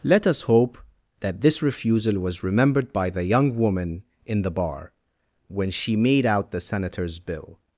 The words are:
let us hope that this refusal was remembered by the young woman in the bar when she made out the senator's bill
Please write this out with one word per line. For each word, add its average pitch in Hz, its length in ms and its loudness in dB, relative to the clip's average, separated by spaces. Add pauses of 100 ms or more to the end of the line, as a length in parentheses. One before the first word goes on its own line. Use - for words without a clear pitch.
let 180 220 2
us 180 180 0
hope 120 360 4 (400)
that 95 220 -6
this 156 200 4
refusal 113 580 0
was 90 220 -4
remembered 127 500 2
by 92 200 0
the 92 120 -4
young 120 320 2
woman 92 460 -2 (240)
in 107 160 -2
the 92 80 -2
bar 80 440 -6 (540)
when 95 220 -4
she 110 260 -2
made 123 300 2
out 101 280 0
the 90 100 -4
senator's 90 580 -4
bill 82 400 -12 (180)